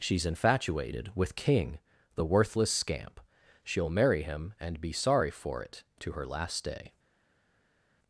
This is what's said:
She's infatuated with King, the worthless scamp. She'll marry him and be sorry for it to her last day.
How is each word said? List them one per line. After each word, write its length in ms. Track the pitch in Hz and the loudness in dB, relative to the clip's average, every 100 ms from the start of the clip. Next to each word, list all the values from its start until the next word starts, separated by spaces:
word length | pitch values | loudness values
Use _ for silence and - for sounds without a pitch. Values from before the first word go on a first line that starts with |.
She's 240 | - 90 | 2 2
infatuated 840 | 85 85 113 131 - 76 62 62 - | 2 2 4 4 0 -2 -4 -6 -6
with 220 | - 92 | -2 -2
King, 420 | - - 135 67 78 _ _ _ | 0 4 4 2 -6 _ _ _
the 100 | - | -2
worthless 460 | 80 98 107 110 107 | 4 4 4 2 2
scamp. 500 | - - 69 - - - _ _ _ | 2 -2 -4 -6 -18 -20 _ _ _
She'll 280 | - - 82 | -4 -2 0
marry 320 | 90 135 85 | 4 4 2
him 320 | 76 76 85 - | -2 -6 -8 -8
and 220 | 85 80 | -8 -6
be 100 | 85 | -6
sorry 380 | - 127 139 76 | -2 2 2 2
for 320 | - - 62 | -4 -6 -6
it 220 | - - _ _ | -8 -14 _ _
to 140 | - | -8
her 120 | - | -6
last 380 | 65 71 85 - | -6 -4 -4 -4
day. 300 | - - - _ _ _ _ _ _ _ _ _ _ _ | -6 -8 -12 _ _ _ _ _ _ _ _ _ _ _